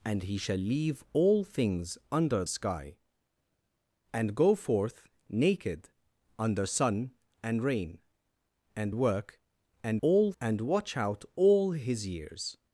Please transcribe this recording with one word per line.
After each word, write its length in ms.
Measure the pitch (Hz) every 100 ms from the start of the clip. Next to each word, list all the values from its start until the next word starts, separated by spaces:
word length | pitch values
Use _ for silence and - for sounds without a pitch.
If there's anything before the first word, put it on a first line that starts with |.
And 200 | - 104
he 140 | 92 101
shall 200 | - 95
leave 460 | 98 139 156 143 -
all 300 | 151 185 208
things 540 | 190 - 110 90 87 - _
under 320 | 151 160 113 92
sky 480 | - 104 85 71 - _ _ _ _ _ _ _ _ _ _ _
And 240 | 117 110 104
go 200 | 175 208
forth 520 | - 107 110 - - _ _
naked 640 | 107 165 196 101 80 - _ _ _ _ -
under 280 | 113 101 98
sun 460 | - 131 101 127 _ _ _
and 220 | 113 113
rain 360 | 131 123 82 - _ _ _ _ _ _ _ -
And 200 | 107
work 460 | 110 127 98 - _ _ _ _ _
and 180 | 113 110
all 300 | 147 196 214 185
and 200 | 117 107
watch 360 | 117 196 202 135
out 260 | 104 104 -
all 360 | - 190 202 196
his 360 | 165 120 123 98
years. 500 | 85 76 - - - _